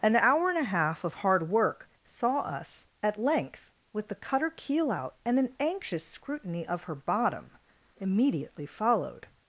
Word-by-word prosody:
An 215 +2 +6
hour 290 +9 +6
and 360 - +1
a 320 - +2
half 165 - +1
of 170 -2 -3
hard 190 -4 +3
work 220 +2 +2 0.2
saw 255 +4 0
us, - - -7 0.2
at 210 0 0
length, 285 +7 -1 0.2
with 215 -1 -5
the 205 - -6
cutter 280 +4 0
keel 295 -1 0
out, 130 -9 -4
and 245 +2 +3
an 260 -2 +3
anxious 290 - -2
scrutiny 180 - -6
of 175 0 -4
her 160 - -6
bottom 205 +12 0 0.5
immediately 195 - 0
followed. 230 +9 0
215 Hz, 165 wpm, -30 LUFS, 175-275 Hz, 0.5 s, An